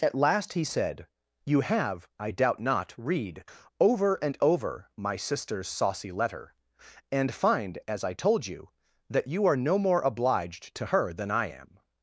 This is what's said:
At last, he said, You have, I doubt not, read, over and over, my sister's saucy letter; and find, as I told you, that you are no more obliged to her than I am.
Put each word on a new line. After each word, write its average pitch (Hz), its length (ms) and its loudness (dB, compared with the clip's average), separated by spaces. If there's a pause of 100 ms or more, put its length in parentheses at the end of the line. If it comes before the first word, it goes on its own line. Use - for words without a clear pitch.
At 156 120 0
last, 151 380 2
he 165 100 0
said, 82 420 -2 (400)
You 139 160 4
have, 131 480 -2 (100)
I 107 120 -4
doubt 123 280 2
not, 113 380 -2
read, 117 460 -4 (360)
over 196 440 4
and 143 180 -2
over, 113 560 2
my 101 180 -2
sister's 101 520 -4
saucy 98 440 -2
letter; 92 440 -4 (560)
and 135 200 2
find, 117 460 0 (100)
as 107 160 -4
I 92 120 -4
told 185 320 2
you, 80 240 -12 (400)
that 131 160 0
you 185 180 -2
are 165 100 6
no 135 220 2
more 190 240 2
obliged 117 720 -2
to 110 140 -6
her 117 260 2
than 101 160 -6
I 107 200 0
am. 67 320 -18 (220)